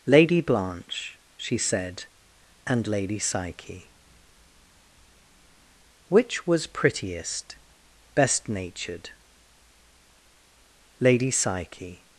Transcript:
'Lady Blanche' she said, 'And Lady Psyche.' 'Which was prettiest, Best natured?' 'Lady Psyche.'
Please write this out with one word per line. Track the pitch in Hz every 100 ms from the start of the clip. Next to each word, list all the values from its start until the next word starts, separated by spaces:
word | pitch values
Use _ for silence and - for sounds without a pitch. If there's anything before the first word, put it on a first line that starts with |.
'Lady | - 143 165 175
Blanche' | 151 113 92 87 - - - - _ -
she | - 117
said, | - 101 92 92 - _ _ _ _ _ -
'And | 120 104
Lady | 104 98 104
Psyche.' | - 101 87 - - 92 - _ _ - - _ _ - _ _ _ _ - - _ _ - _ _ _ - _ _
'Which | 196 247 - -
was | 170 -
prettiest, | - 143 - 98 85 - - - - - _ _ _ _
Best | - 135 - -
natured?' | 101 90 - - 87 - - _ _ _ _ _ _ _ _ _ _ _ _ _ _ _ _ _ _
'Lady | 127 123 131
Psyche.' | - 117 92 85 - 92 90 _